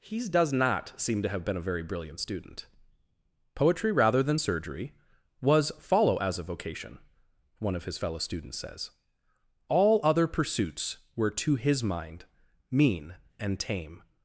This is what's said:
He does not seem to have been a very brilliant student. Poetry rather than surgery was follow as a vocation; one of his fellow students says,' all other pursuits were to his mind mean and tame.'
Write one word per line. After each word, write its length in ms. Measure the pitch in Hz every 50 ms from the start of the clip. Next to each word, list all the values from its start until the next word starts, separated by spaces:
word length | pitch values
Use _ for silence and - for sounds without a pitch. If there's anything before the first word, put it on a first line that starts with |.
| _
He 240 | - 214 226 247
does 240 | 202 160 170 170 151
not 480 | 135 127 131 127 107 80 - - - -
seem 220 | - - 113 104
to 80 | 101 98
have 160 | 101 95 87
been 100 | 104 95
a 60 | 90
very 220 | 85 95 90 85 82
brilliant 360 | 80 95 87 82 76 71 -
student. 460 | - - 104 85 - - - - - - _ - - _ _ _ _ _ _ _ _ _ _ _ _ _ _
Poetry 380 | - 139 160 175 - - 220
rather 320 | 202 147 113 110 113 131 131
than 160 | 143 151
surgery 580 | 156 - - 90 82 80 82 69 78 107 139 - _ _ _ _ _ _ _ _ _
was 300 | 123 131 151 156 147 - -
follow 400 | - - - 185 208 226 135 95
as 220 | - 101 95 85 90
a 40 | 82
vocation; 560 | 87 87 - - - 78 - - 57 - - - _ _ _ _ _ _ _ _ _ _ _
one 160 | 110 101 90
of 80 | 87 -
his 140 | - 82
fellow 200 | - - 85 82
students 400 | 82 - - - 85 73 80 -
says,' 340 | - - - - - - - _ _ _ _ _ _ _ _ _ _ _ _ _ _ _
all 320 | _ 135 170 196 214 226 214 220
other 240 | 156 156 165 165 165
pursuits 720 | - 175 147 - - - 101 82 - - - - - - _ _ _
were 140 | 117 110 104
to 260 | - - - 156 147
his 260 | 120 110 143 143 131
mind 440 | 117 101 87 85 80 80 80 82 - _ _ _ _ _ _ _ _ _
mean 460 | 127 135 151 131 95 80 73 80 87 - _ - _ -
and 180 | 107 101 98 -
tame.' 440 | - - 107 92 80 76 85 - - _ _ _